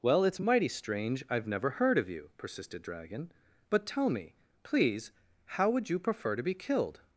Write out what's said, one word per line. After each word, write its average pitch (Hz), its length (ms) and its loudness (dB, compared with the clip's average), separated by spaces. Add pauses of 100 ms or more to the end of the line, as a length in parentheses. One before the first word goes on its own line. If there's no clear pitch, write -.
"Well, 151 220 6
it's 185 180 0
mighty 214 280 4
strange 113 600 -2
I've 117 180 0
never 107 240 0
heard 254 260 2
of 95 120 0
you," 78 280 -10
persisted - 440 -12
Dragon. 87 500 -10 (380)
"But 208 160 2
tell 277 240 -2
me, 98 260 -4 (280)
please, 123 480 0 (340)
how 202 240 0
would 240 200 0
you 175 80 0
prefer 175 380 -2
to - 80 -4
be 185 100 -2
killed?" 185 460 -2 (160)